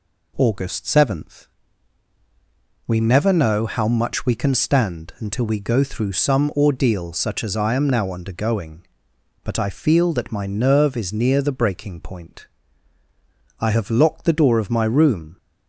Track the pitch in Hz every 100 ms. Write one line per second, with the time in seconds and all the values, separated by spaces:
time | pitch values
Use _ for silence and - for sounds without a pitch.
0 | _ _ _ - 127 104 92 - - 147
1 | 135 82 - - - _ _ _ _ _
2 | _ _ _ _ _ _ _ _ - 113
3 | 113 131 185 180 120 107 113 - 110 117
4 | 120 - - 117 143 131 - 139 104 82
5 | 80 - 107 - 113 110 101 120 139 -
6 | 104 98 - 135 147 - 147 139 127 101
7 | 85 85 113 - 110 107 107 127 147 123
8 | 98 90 87 90 113 110 80 80 _ _
9 | _ _ _ _ - - 104 - - 165
10 | 175 139 - 107 98 101 127 143 147 127
11 | 92 107 123 139 139 131 113 92 101 85
12 | - 92 82 - - _ _ _ _ _
13 | _ _ _ _ _ _ 113 107 110 117
14 | 160 - - 156 139 113 95 117 110 127
15 | 156 95 78 90 _ _